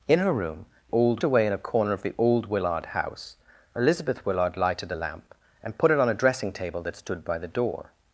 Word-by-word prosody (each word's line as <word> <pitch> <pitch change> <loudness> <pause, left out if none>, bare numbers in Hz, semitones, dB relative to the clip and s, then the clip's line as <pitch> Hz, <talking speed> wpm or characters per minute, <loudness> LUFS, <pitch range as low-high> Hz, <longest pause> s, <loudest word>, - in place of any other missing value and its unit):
In 165 - +6
her 190 -1 +2
room, 80 - -4 0.3
old 120 -1 +3
away 110 - +4
in 105 - 0
a - - -1
corner 105 +1 0
of 100 - -3
the - - -5
old 120 -1 +3
Willard 90 -6 -1
House, - - -5 0.4
Elizabeth 145 +2 +1
Willard 90 0 0
lighted 90 -1 -1
a - - -2
lamp - - -7 0.3
and 110 0 -9
put 160 - +5
it 155 - +5
on 125 - +5
a 110 - +2
dressing 130 -5 +2
table 85 -2 -6
that 85 - -7
stood - - -8
by 80 - -3
the 90 - -9
door. 120 +7 -3
105 Hz, 220 wpm, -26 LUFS, 90-120 Hz, 0.4 s, In